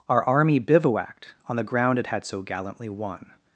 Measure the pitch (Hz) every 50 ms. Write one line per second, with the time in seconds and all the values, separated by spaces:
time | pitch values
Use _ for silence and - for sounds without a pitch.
0 | _ - 127 120 - 127 127 143 156 160 147 131 107 - 147 170 156 139 110 98
1 | 90 - - _ - - - _ _ - 123 117 117 - 127 120 123 127 127 123
2 | 110 - 117 101 - - - 95 95 - 95 92 95 98 95 _ 117 110 101 101
3 | 110 101 90 - - _ _ _ _ _ _